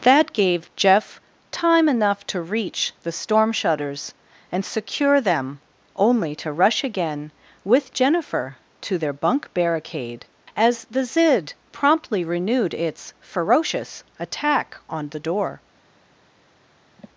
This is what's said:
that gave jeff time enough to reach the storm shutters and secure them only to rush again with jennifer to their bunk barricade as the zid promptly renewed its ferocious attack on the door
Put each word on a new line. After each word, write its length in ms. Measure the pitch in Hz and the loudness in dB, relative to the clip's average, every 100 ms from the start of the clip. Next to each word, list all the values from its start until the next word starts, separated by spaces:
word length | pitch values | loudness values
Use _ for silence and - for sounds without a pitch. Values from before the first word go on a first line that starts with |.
that 320 | 247 277 311 | 6 4 4
gave 420 | - 190 175 - | 0 0 0 -6
jeff 460 | - 196 196 - - _ _ _ | 0 4 4 2 -20 _ _ _
time 360 | - 339 330 311 | -2 2 4 4
enough 380 | 240 208 202 - | 2 0 -2 -4
to 140 | 185 | -6
reach 500 | 165 220 196 - - _ | -2 -2 -4 -4 -8 _
the 80 | 170 | -8
storm 400 | - - 220 220 | -8 0 2 2
shutters 640 | 220 190 151 143 143 - - _ _ _ | 0 0 0 -2 -8 -12 -18 _ _ _
and 140 | 185 | -6
secure 560 | - 226 - - 285 285 | -4 -6 -6 -2 2 2
them 380 | 220 156 131 139 _ _ _ | 2 0 -2 -10 _ _ _
only 380 | - 220 247 160 | 0 2 2 0
to 160 | 151 160 | -4 -6
rush 320 | 147 196 - | 2 2 2
again 480 | 262 196 165 147 151 _ _ _ | -4 -4 -4 -4 -10 _ _ _
with 300 | 196 262 - | 2 2 2
jennifer 640 | - 262 339 - 151 127 139 _ _ | 0 2 2 0 -4 -4 -10 _ _
to 160 | - 175 | -6 -2
their 160 | 151 | -2
bunk 400 | 139 165 269 - | 0 0 0 -2
barricade 720 | 185 170 165 - 160 120 120 - _ - | -2 0 -2 -4 -8 -8 -10 -16 _ -14
as 320 | - 233 240 - | 0 2 0 -4
the 160 | 247 | -4
zid 480 | 254 330 330 240 147 - _ | -2 2 4 2 -2 -18 _
promptly 520 | - 285 320 - 196 | -2 0 0 0 -4
renewed 500 | 165 175 185 254 185 | -2 -2 0 0 0
its 400 | - 165 - - _ | -2 -4 -6 -20 _
ferocious 840 | - 190 170 269 320 143 120 - _ - | -8 -4 2 2 2 -6 -6 -14 _ -10
attack 580 | 175 - 294 269 - - - | -10 -4 0 0 -2 -14 -10
on 200 | 156 147 | -8 -6
the 100 | 156 | -8
door 420 | 156 196 160 139 _ _ _ _ _ _ _ _ _ _ _ _ _ _ - | -4 -2 -4 -6 _ _ _ _ _ _ _ _ _ _ _ _ _ _ -20